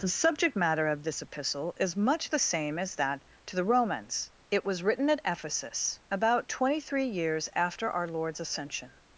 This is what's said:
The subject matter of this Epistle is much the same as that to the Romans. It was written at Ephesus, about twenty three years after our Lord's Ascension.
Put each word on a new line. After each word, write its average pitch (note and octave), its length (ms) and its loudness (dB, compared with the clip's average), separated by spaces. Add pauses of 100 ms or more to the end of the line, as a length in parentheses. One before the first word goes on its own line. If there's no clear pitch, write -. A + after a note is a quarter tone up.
The F#3 80 0
subject D#4+ 480 2
matter D#3+ 320 2
of D3 160 0
this D#3 180 -4
Epistle C#3+ 560 -6
is F3+ 200 0
much B3+ 320 2
the D4 100 0
same D#3 400 0
as F#3+ 160 -4
that C#3 300 0 (220)
to F#3 100 -4
the F3+ 80 2
Romans. G3 680 0 (180)
It G3+ 160 2
was F#3+ 160 -2
written A3+ 300 2
at D4 140 4
Ephesus, - 760 -4 (100)
about A3 380 2
twenty C#4 320 2
three C4+ 300 -2
years D#3+ 440 0
after F3 380 0
our F3 160 0
Lord's D#3+ 320 -4
Ascension. C#3+ 540 -6 (240)